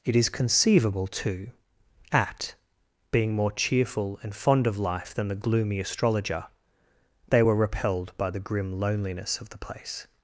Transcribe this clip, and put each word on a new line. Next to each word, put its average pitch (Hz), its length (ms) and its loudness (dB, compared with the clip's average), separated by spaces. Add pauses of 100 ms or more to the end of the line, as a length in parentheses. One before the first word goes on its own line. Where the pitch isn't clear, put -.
It 113 120 0
is 120 140 4
conceivable, 113 760 4
too, 98 460 -6 (600)
at, - 440 -2 (560)
being 110 240 2
more 104 160 2
cheerful 107 720 -2
and 104 100 -8
fond 135 320 4
of 104 140 0
life 90 340 -4
than 104 140 -2
the 98 80 -4
gloomy 104 440 0
astrologer, 101 680 -2 (840)
they 120 140 6
were 110 140 6
repelled 101 600 0
by 95 140 -2
the 95 100 -6
grim 95 400 -4
loneliness 101 640 -2
of - 80 -14
the - 80 -16
place. - 500 -12 (160)